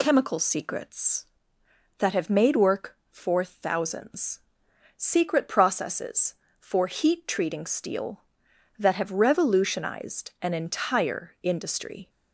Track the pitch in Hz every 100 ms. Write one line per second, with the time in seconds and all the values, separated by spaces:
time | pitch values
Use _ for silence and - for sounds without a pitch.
0 | 294 269 262 160 - 151 - - - -
1 | - - - _ _ _ _ _ _ _
2 | 190 190 - 202 247 262 190 196 - _
3 | _ - - 175 185 - 160 170 165 -
4 | - - - - _ _ _ _ _ _
5 | - 339 330 320 - - 190 - - -
6 | - - - _ _ _ - 185 180 -
7 | 311 339 - - 165 156 165 - - 107
8 | 107 202 _ _ _ _ _ - 202 185
9 | 196 190 226 302 302 185 196 - 156 -
10 | - - - _ 180 165 165 - - 247
11 | 151 - 170 _ 180 170 - - - -
12 | 190 _ _